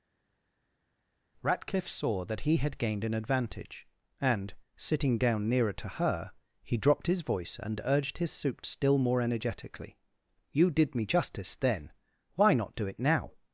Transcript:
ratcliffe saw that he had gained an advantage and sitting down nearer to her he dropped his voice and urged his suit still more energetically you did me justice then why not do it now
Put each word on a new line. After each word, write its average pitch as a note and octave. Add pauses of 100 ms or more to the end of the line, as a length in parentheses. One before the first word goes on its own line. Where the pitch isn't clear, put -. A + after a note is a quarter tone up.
(1400)
ratcliffe F3+
saw G#2
that G#2+
he D#3
had D3
gained G#2+
an A2+
advantage A2+ (340)
and G#2+ (220)
sitting C3+
down A2
nearer A#2+
to -
her F#2+ (320)
he A#2+
dropped C#3
his F3+
voice F#2
and A2
urged C#3+
his E3+
suit -
still C#3
more B2
energetically - (520)
you E3+
did D3+
me A2+
justice -
then F#2+ (420)
why G3+
not A2
do G#2+
it F#2+
now A#2+ (200)